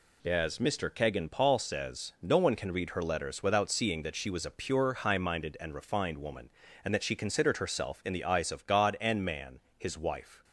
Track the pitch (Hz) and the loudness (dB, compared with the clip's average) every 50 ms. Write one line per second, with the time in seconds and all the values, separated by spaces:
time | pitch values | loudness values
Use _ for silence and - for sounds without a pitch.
0 | _ _ _ _ - 82 87 85 82 80 - - 135 156 139 - - 78 - - | _ _ _ _ -2 0 2 2 2 0 0 0 0 0 0 0 -4 -6 0 2
1 | 117 113 95 98 82 78 - - 131 143 135 - - - - 71 69 65 64 - | 2 2 2 0 -4 -4 0 2 4 4 4 2 0 -4 -4 -4 -4 -6 -8 -10
2 | - - - _ - 87 139 180 185 151 113 - - 95 87 90 87 80 - 95 | -12 -12 -12 _ 0 4 4 6 6 4 2 2 -2 -4 -2 -2 -4 -2 -2 -2
3 | 85 80 80 76 71 69 69 - - 98 101 104 98 - - - 123 104 85 80 | 0 0 0 -2 -2 -6 -8 -2 0 4 4 4 2 2 0 0 2 0 0 0
4 | 73 78 - - - 107 92 85 - - - - - - 135 131 135 131 123 - | -4 -6 -6 -4 -4 -2 -2 -2 -4 -6 -8 -8 -2 0 2 2 2 0 -2 0
5 | - 107 101 92 90 87 85 82 78 78 73 - 82 80 73 71 - - 110 104 | 2 2 2 2 2 0 0 -2 -4 -6 -8 -8 -10 -8 -10 -10 -6 -2 -2 0
6 | 95 87 78 71 71 73 67 62 - - _ _ - - - - - 98 104 101 | 0 -2 -4 -4 -6 -8 -8 -10 -14 -16 _ _ -20 -20 -20 -8 -2 -2 0 0
7 | - - 113 - 110 104 - - 151 151 117 - - - - - 65 64 73 - | 0 -2 -2 -2 -2 -2 0 4 4 4 2 2 -2 -4 -2 -4 -4 -4 -6 -6
8 | _ 104 92 87 - 87 92 87 80 - 80 76 - - 101 101 104 104 98 - | _ -4 -4 -2 0 2 2 2 2 0 -6 -8 0 2 4 6 6 4 2 0
9 | 110 113 113 104 95 90 78 71 67 65 64 60 _ _ _ _ - 92 78 80 | 0 0 2 2 0 0 -2 -4 -8 -12 -16 -20 _ _ _ _ -6 -6 -6 -2
10 | 78 82 73 67 - - - - _ _ | -2 -2 -2 -2 -10 -16 -20 -20 _ _